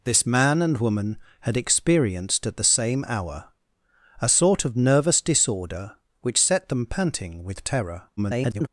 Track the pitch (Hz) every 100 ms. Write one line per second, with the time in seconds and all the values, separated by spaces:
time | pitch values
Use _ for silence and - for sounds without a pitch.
0 | - 117 - 123 139 156 170 135 113 104
1 | 104 107 - _ - 120 120 - - 170
2 | 117 90 95 - 113 - 104 - 117 131
3 | 135 113 85 73 - _ _ _ _ _
4 | _ - 120 - 175 196 139 117 127 139
5 | 143 - - 147 - 98 87 87 101 -
6 | _ _ 123 - - 185 - 127 117 -
7 | 180 - 90 82 90 98 - 135 90 85
8 | - - 101 120 135 104 143